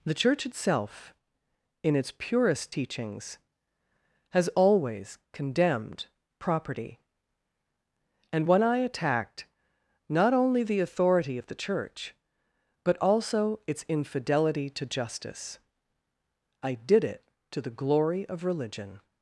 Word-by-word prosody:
The 160 -2 -2
church 265 - +3
itself, 175 - -3 0.7
in 155 -2 +3
its 135 -2 0
purest 240 0 +1
teachings, 120 - -7 0.9
has 180 -2 +3
always 175 - +3
condemned 140 -3 0 0.3
property; 135 -9 -4 1.3
and 160 +1 0
when 185 +4 +7
I 235 +2 +3
attacked, 145 - -2 0.6
not 195 +11 +4
only 255 -1 +4
the 210 -4 0
authority 175 -6 +2
of 120 - -8
the - - -11
church, - - -5 0.7
but 175 0 +2
also 215 +2 +2
its 150 -1 -5
infidelity 150 0 0
to 140 0 -6
justice, 120 -2 -7 1.0
I 130 -1 -2
did 125 - +4
it - - -5 0.3
to 145 - -5
the 130 -4 -10
glory 155 +7 +1
of 180 -2 -9
religion. 110 - -5
155 Hz, 110 wpm, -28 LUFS, 130-195 Hz, 1.3 s, when